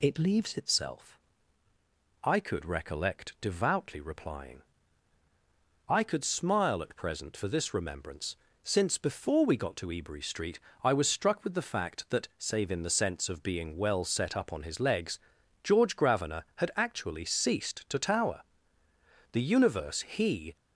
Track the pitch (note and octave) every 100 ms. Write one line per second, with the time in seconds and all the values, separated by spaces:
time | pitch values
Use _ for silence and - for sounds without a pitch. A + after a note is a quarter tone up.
0 | C#3+ C#3 E3+ G#3+ - - - - C2+ -
1 | - - _ _ _ _ _ _ _ _
2 | _ _ - G3 - D2+ E2 E2+ - D2+
3 | F#2 - - - G#2+ F2 A#2+ F#3+ - D#2
4 | D2 D#2 - D2 C2+ B1+ _ _ _ _
5 | _ _ _ _ _ _ _ _ - F#3
6 | A3 D#3 - - F3 G#3 F#3 F#2+ D#2 -
7 | F2 D#2 D2 - G2+ D#2+ - G2 E2 C#2+
8 | D2 C#2 - - _ _ - G3+ G3 -
9 | D3 - - D4+ C#4+ B2 E2+ - F2+ E2+
10 | D#2 D2 - - E2+ - - - B2+ C#3
11 | C#3 - G3+ G#3 G#3 F3+ - G#2 F2 -
12 | - B2 - _ - A2 G2 F2 E2+ -
13 | G2+ F2 - E2+ - F2 E2 D#2 G#2 F#2+
14 | E2+ - F2 - - D#2 D#2+ D#2 C3+ G2
15 | E2+ - _ _ _ _ - G#3 A#3 -
16 | C#3 G#2+ D#2+ D#2+ - - F3 - A#3 -
17 | F#2 D#2 E2+ - B2+ - - - - C3+
18 | - G#3+ G3 A2+ - _ _ _ _ _
19 | _ - _ A#2 C3 B3+ A#3+ G#2 D2 -
20 | - - A3 G#2 D#2+ - _